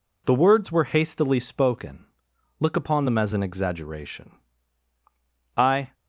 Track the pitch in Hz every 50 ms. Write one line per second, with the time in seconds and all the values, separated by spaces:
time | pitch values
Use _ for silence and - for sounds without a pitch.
0 | _ _ _ _ _ - 127 123 170 196 214 220 - - 165 165 160 - - 156
1 | 160 - - - 151 135 135 123 - - - - 139 127 120 - - 73 69 -
2 | - _ _ _ _ _ _ _ _ _ _ _ 147 165 - 170 135 - 156 147
3 | 143 135 117 110 107 104 107 101 98 92 87 92 95 90 87 82 78 73 78 76
4 | 73 - - - - - _ _ _ _ _ _ _ _ _ _ _ _ _ _
5 | _ _ _ _ _ _ _ _ _ _ _ - 127 131 135 139 135 - _ _
6 | _